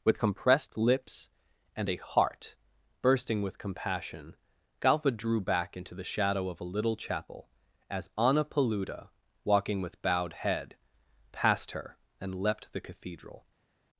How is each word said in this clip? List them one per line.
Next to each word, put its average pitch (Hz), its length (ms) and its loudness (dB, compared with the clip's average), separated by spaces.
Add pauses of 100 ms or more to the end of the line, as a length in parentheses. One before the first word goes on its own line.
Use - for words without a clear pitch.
With 110 160 4
compressed 127 600 2
lips 117 520 0 (460)
and 104 140 -2
a 92 80 -2
heart - 580 0 (460)
bursting 123 400 2
with 98 180 -4
compassion 90 760 -6 (460)
Galva 139 300 4
drew 113 300 0
back 90 340 -2
into 90 180 -10
the 92 120 -8
shadow 98 440 0
of 87 120 -8
a 92 40 -6
little 107 300 0
chapel - 540 -8 (420)
as 95 260 -6
Anna 139 280 4
Paluda, 113 640 -2 (340)
walking 101 380 2
with 90 200 -6
bowed 90 340 0
head, 82 420 -4 (560)
passed - 400 0
her - 240 -10 (240)
and 95 140 -4
leapt 104 380 -2
the 95 80 -4
cathedral. - 640 -14 (560)